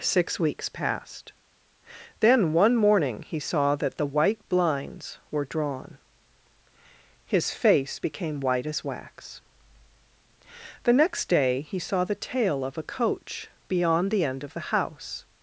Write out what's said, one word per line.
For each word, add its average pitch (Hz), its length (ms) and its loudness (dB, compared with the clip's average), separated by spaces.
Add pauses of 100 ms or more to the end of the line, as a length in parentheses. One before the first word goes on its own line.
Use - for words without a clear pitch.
Six - 380 0
weeks 156 280 -2
passed. - 640 -6 (880)
Then 220 320 4
one 202 220 4
morning 208 480 4
he 160 160 -6
saw 143 360 0
that 147 220 -4
the 156 80 0
white 151 340 0 (100)
blinds 151 720 -2 (100)
were 147 160 -2
drawn. 139 540 -6 (1300)
His - 260 0
face 160 480 2
became 151 440 -4
white 127 240 0
as 151 200 -6
wax. - 560 -10 (1400)
The 240 80 6
next 294 340 2
day 135 360 2
he 185 160 -6
saw 180 260 0
the 196 100 -2
tail 180 500 -2
of 135 120 -4
a 156 60 -4
coach - 680 -4 (160)
beyond 175 440 2
the 196 140 2
end 131 180 -2
of 143 100 -12
the - 180 -8
house. - 540 -4 (180)